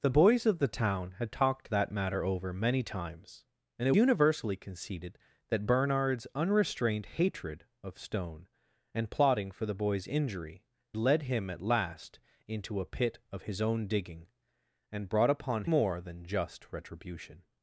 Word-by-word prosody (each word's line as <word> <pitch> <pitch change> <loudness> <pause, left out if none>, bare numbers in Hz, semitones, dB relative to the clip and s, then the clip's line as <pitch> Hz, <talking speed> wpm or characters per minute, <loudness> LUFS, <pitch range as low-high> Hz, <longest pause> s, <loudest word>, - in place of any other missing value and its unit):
The 140 +1 +4
boys 225 +7 +7
of 210 -5 +5
the 140 - +2
town 100 -5 -1
had 115 -3 -3
talked 135 0 +1
that 100 -2 +1
matter 100 -1 -1
over 95 0 -2
many 120 +7 +1
times, 85 -7 -9 0.3
and 125 - 0
it - - +5
universally 155 - +5
conceded 90 -2 -10 0.3
that 105 -2 -1
Bernard's 135 0 +2
unrestrained 145 - +1
hatred 130 - -2 0.2
of - - -11
Stone 85 -2 -6 0.5
and 115 -1 -3
plotting 130 -9 +3
for 105 - -5
the 105 -1 -2
boy's 100 -1 -1
injury 100 - -4 0.3
led 135 +8 +3
him 115 -8 -2
at 85 -2 -9
last 105 -5 -1 0.3
into 105 -1 -5
a 95 - -3
pit 120 -3 -2
of 100 - -8
his 105 0 -6
own 110 -1 0
digging 90 -5 -4 0.6
and 105 -2 -6
brought 110 +7 +5
upon 125 -7 -2
more 105 - +3
than 85 -1 -12
just 100 +4 -5
retribution. 85 -1 -11
105 Hz, 155 wpm, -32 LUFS, 95-130 Hz, 0.6 s, boys